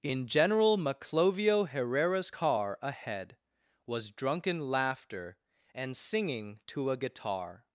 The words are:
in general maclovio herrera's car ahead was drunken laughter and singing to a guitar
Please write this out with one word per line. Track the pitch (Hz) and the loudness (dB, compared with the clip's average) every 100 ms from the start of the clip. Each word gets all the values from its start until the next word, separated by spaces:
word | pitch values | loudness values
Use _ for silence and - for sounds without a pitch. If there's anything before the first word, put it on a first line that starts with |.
in | 143 131 | -2 -4
general | 123 151 175 220 220 208 | 2 4 4 6 6 4
maclovio | 147 139 - 156 185 190 208 208 175 | 0 -4 -2 2 4 4 4 4 2
herrera's | 135 120 135 170 190 180 | -2 0 2 2 0 -2
car | - 160 113 101 - | -2 0 2 0 -4
ahead | 139 139 - 101 95 - _ _ _ _ - | -8 -8 -8 -8 -8 -18 _ _ _ _ -6
was | 120 104 | -4 -4
drunken | - 131 165 185 175 139 | -4 -2 0 -2 -2 0
laughter | 131 131 131 - 98 87 - _ _ _ | 0 0 -2 -8 -10 -10 -14 _ _ _
and | 127 131 127 | -8 -4 0
singing | - 214 196 120 104 104 - | 0 0 0 -4 -8 -12 -10
to | 143 135 | -4 -2
a | 131 | -2
guitar | 131 - 110 95 87 98 _ | -4 -4 -4 -4 -4 -12 _